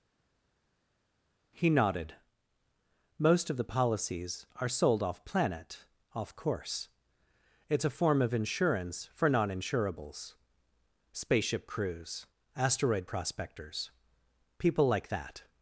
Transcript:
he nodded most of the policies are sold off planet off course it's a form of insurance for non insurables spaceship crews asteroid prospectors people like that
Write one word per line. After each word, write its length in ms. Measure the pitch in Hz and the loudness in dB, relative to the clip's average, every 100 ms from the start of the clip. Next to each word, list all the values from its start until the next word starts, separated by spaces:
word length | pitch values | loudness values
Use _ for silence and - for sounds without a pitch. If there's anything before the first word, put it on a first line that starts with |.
| _ _ _ _ _ _ _ _ _ _ _ _ _ _ _ - | _ _ _ _ _ _ _ _ _ _ _ _ _ _ _ 0
he 140 | 170 | 4
nodded 460 | 147 104 87 78 - _ _ _ _ _ _ _ _ _ - | 6 4 2 -8 -12 _ _ _ _ _ _ _ _ _ 2
most 320 | 151 175 - | 4 4 2
of 80 | 131 | -4
the 60 | |
policies 840 | 113 131 123 107 - 90 87 - - - | -2 2 2 2 -2 -6 -6 -10 -14 -6
are 140 | 123 | -4
sold 340 | - 156 110 | 2 4 4
off 200 | 95 - - | 0 -4 -4
planet 600 | 196 127 82 - - - _ _ | 0 0 -2 -12 -20 -20 _ _
off 200 | 117 104 | -8 -8
course 540 | - 160 92 - - - _ _ _ _ _ _ _ _ | -6 -4 -4 -6 -10 -12 _ _ _ _ _ _ _ _
it's 160 | 147 | -2
a 60 | 147 | -2
form 320 | - 165 143 | 0 2 4
of 120 | 120 | 2
insurance 760 | 117 107 - 180 104 90 - - | 0 -2 0 0 0 -4 -10 -14
for 160 | - 160 | 0 2
non 200 | 127 104 | 4 2
insurables 840 | 92 - 127 101 82 73 - - - _ _ _ _ _ _ _ | -2 -2 -2 -2 -4 -12 -14 -16 -20 _ _ _ _ _ _ _
spaceship 540 | - - 123 - 117 - | -14 0 0 2 -6 -6
crews 600 | - 98 85 85 - - _ _ - | -4 -4 -4 -10 -14 -14 _ _ -2
asteroid 520 | 131 - 135 104 | 0 2 0 0
prospectors 840 | 90 98 87 - 87 - 78 - - _ _ _ _ _ _ _ | -2 -6 -6 -8 -12 -12 -12 -10 -12 _ _ _ _ _ _ _
people 280 | 170 156 139 | 0 4 4
like 200 | 104 - | 2 -2
that 360 | 92 71 - - _ | -8 -8 -16 -20 _